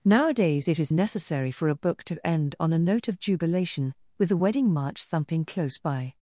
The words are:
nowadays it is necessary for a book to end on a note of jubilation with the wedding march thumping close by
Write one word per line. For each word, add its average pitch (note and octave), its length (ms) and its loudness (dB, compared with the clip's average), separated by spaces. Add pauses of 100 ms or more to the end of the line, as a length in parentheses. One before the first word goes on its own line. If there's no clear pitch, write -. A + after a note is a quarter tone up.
nowadays G#3 640 4
it E3 120 0
is D3+ 120 0
necessary D#3+ 600 0
for D#3 160 -4
a D3+ 80 2
book - 300 -4
to - 200 -8
end D#3 360 0
on E3 120 0
a E3 60 2
note F#3+ 300 2
of F#3+ 100 -4
jubilation E3+ 800 -2 (240)
with F#3+ 80 2
the F3+ 100 2
wedding A3 340 2
march C#3+ 340 -2
thumping D#3+ 420 -2
close D3 320 -4
by C3 380 -6 (180)